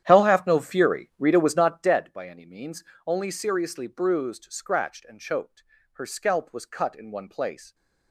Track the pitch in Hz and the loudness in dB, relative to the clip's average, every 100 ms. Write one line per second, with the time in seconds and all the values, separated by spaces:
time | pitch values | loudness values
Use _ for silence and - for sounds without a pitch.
0 | - 190 208 190 185 160 131 180 156 73 | 8 6 8 2 2 0 0 2 2 2
1 | - _ 147 175 156 151 165 165 185 143 | -8 _ 4 4 4 2 0 2 0 0
2 | - 95 90 85 85 92 147 160 _ _ | -2 -16 -14 -16 -20 -16 -14 -16 _ _
3 | - 180 196 175 214 190 165 - 120 - | -6 -6 -6 -6 -4 -4 -4 -8 -12 -4
4 | 185 170 127 107 - - - 175 82 - | -2 -2 -4 -10 -16 -16 -4 -4 -4 -10
5 | - 107 - 147 - _ _ _ _ - | -20 -20 -8 -8 -8 _ _ _ _ -14
6 | 127 - 208 175 - 123 - - 156 71 | -12 -6 -2 -2 -4 -16 -14 -6 -6 -6
7 | 110 101 95 - 120 73 - _ _ _ | -12 -12 -12 -6 -6 -8 -20 _ _ _
8 | _ | _